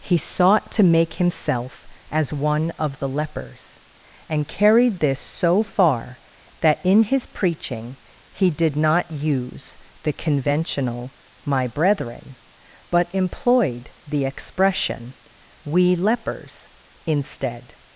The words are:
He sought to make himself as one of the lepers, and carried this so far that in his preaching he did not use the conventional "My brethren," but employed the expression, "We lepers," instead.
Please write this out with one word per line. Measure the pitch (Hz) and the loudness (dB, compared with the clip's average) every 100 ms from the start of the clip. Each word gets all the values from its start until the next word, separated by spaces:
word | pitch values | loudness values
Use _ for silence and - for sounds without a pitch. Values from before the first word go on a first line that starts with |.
He | - 175 | 0 0
sought | - - 180 214 - | 0 2 4 2 0
to | - | 2
make | 185 165 165 | 4 4 2
himself | - 175 - - 123 127 - - - - | 0 -2 0 -2 -2 -4 -12 -20 -20 -6
as | 156 147 | -4 -2
one | 147 147 151 165 - | -2 0 0 -2 -2
of | 151 135 | -6 -4
the | 135 | -4
lepers, | 139 151 127 127 127 - - - - - - - | -2 -4 -6 -10 -14 -18 -18 -20 -20 -20 -20 -4
and | 151 147 | -4 -2
carried | - 208 226 247 185 | 2 4 6 4 2
this | 147 135 | 0 0
so | - - 170 185 | -6 -2 2 2
far | 220 - 175 120 123 123 - - - - | 0 2 2 2 -4 -14 -20 -20 -20 0
that | 160 - | 0 2
in | 180 208 | 4 4
his | 214 269 - | 4 0 -2
preaching | - 180 160 - 113 117 135 - - - | -2 -2 -2 -6 -8 -8 -14 -20 -20 -20
he | - 185 | 0 0
did | 147 160 143 | 2 0 2
not | 156 165 - | 2 0 -2
use | 151 151 135 123 139 - - - - | -4 -2 -2 -2 -10 -14 -16 -20 -6
the | - | -6
conventional | - - 143 131 143 165 - 127 120 127 - _ _ | -2 0 0 2 -2 -2 -2 -4 -4 -10 -14 _ _
"My | - 135 127 | -2 -2 -2
brethren," | 135 175 208 120 120 131 131 _ _ - - - | 0 2 2 -2 -10 -16 -20 _ _ -20 -20 -2
but | 175 175 | 0 0
employed | 190 185 - - 254 160 123 123 - - | -2 -2 0 2 2 2 -2 -12 -20 -4
the | 143 135 | -2 -2
expression, | - - - 190 - - 117 117 - - - - - | -4 -10 0 0 2 -4 -6 -10 -16 -20 -20 -20 -14
"We | 147 170 180 175 | -2 2 4 2
lepers," | 196 - - 117 - - - - _ _ - | 0 0 -4 -8 -12 -18 -20 -20 _ _ -2
instead. | 147 135 - 127 120 123 - - | -2 -2 -4 -6 -6 -16 -20 -20